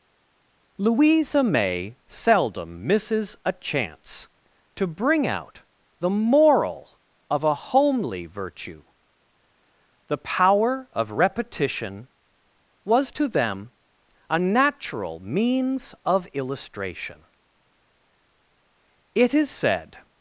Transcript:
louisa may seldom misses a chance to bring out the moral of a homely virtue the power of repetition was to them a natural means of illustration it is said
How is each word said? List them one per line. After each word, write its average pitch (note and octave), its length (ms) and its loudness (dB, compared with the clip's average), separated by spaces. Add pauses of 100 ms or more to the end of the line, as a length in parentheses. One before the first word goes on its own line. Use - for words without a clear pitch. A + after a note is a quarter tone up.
(760)
louisa C#4+ 680 2
may G#2 540 0 (100)
seldom F#2+ 760 0
misses G#3 640 -2
a F#3+ 60 0
chance - 760 -8 (460)
to F#3+ 140 -2
bring A#3 400 0
out F2+ 340 -6 (380)
the F3 100 -2
moral A3+ 880 4 (320)
of D3 140 0
a D3+ 100 2
homely G3+ 720 0
virtue F2 560 -10 (1300)
the D3 100 -2
power A3 760 0
of G#2+ 180 -4
repetition B2 960 -4 (800)
was B3 260 2
to D4 160 -2
them A2+ 440 -2 (580)
a D#3+ 100 2
natural F3+ 800 -2
means B3 720 -2 (120)
of F3+ 280 0
illustration G2+ 880 -8 (1900)
it A#3+ 200 4
is D4 160 2
said F#2 480 -2 (240)